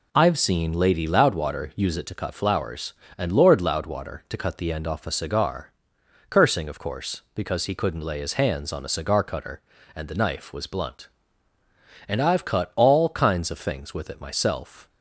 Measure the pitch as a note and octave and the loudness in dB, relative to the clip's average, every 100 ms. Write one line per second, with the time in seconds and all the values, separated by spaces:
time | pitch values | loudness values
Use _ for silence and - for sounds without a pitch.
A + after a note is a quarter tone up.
0 | _ C#3+ E3+ E3 - F2 E2 E2+ F#2 E2 | _ 4 4 4 2 2 0 2 2 2
1 | D#2+ F#2 C#3 F2+ D2 C#2+ D2 - G2 D#2 | 2 4 4 2 -4 -4 -8 -2 0 0
2 | - - D2+ - G#2 F#2 A#1 B1 - _ | -8 -8 -8 -2 0 0 -2 -10 -12 _
3 | - - F2 G2+ F3+ B2+ E2+ D2+ D#2 C2+ | -20 -6 0 6 6 6 4 -2 -4 -10
4 | C#2+ C#2+ _ - F2+ - E2+ D#2 D#2+ D#2 | -10 -14 _ -4 -4 -2 -4 -2 -4 -6
5 | - - D#2+ G#2+ E2 B1+ - _ _ _ | -6 -6 -2 0 -2 -4 -16 _ _ _
6 | _ _ _ G3+ D#3+ - D2+ - - C2 | _ _ _ 4 4 4 -4 -6 -8 -6
7 | - - _ - G2+ F2 - F#2 G2+ D#2+ | -8 -12 _ -8 -4 -2 -2 -2 -2 -2
8 | D#2 D2 C#2+ - C3+ D2 D2 D2 C2+ - | -6 -4 -4 0 0 0 -4 -8 -4 -4
9 | D#2+ G#2 - D2+ - C2+ _ _ - D#2 | 2 0 0 -6 -8 -14 _ _ -18 -12
10 | D2+ F2+ G#2 C#2 - - - F#2+ C#2+ - | -6 -2 -2 -2 -10 -12 -6 -6 -6 -8
11 | - _ _ _ _ _ _ _ _ - | -20 _ _ _ _ _ _ _ _ -20
12 | - G#2+ D3+ F3+ - F#2+ F2 - B2+ D3 | -4 0 2 2 0 0 0 4 6 6
13 | E3 - B2 F2+ E2 - - C#2 C#2+ D#2+ | 4 2 2 2 -2 -4 -6 -6 -8 -8
14 | D#2 - C#2+ - G#2+ C2 B1+ - - _ | -8 -10 -8 -2 -2 -2 -10 -20 -20 _